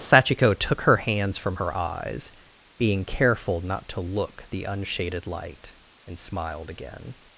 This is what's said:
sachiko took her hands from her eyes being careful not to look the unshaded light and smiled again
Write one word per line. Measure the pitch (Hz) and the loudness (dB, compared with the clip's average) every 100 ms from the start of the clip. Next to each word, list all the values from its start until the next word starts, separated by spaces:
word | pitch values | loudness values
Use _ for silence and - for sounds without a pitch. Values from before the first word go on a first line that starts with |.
sachiko | - 135 - 135 123 98 | 8 6 6 4 4 4
took | - - | 0 2
her | - 110 | 4 4
hands | - 104 101 95 | 4 -2 -2 -2
from | 101 | -4
her | 92 87 92 | -4 -4 -2
eyes | 85 82 - - - - - - - - | -4 -4 -8 -6 -8 -10 -20 -20 -20 0
being | 113 98 | 2 2
careful | 95 - 127 113 - 87 | -2 4 4 4 0 -2
not | 92 98 - | -2 -6 -6
to | - | -8
look | 90 101 92 - - | -4 -4 -4 -8 -10
the | 95 | -8
unshaded | - 101 95 - 87 87 - | -6 -6 -6 -4 -4 -4 -6
light | 85 85 80 - - - - - | -8 -10 -14 -20 -20 -20 -20 -12
and | 87 | -6
smiled | - 92 80 80 80 | -4 -4 -6 -8 -10
again | 82 64 - - - - | -12 -14 -14 -16 -16 -20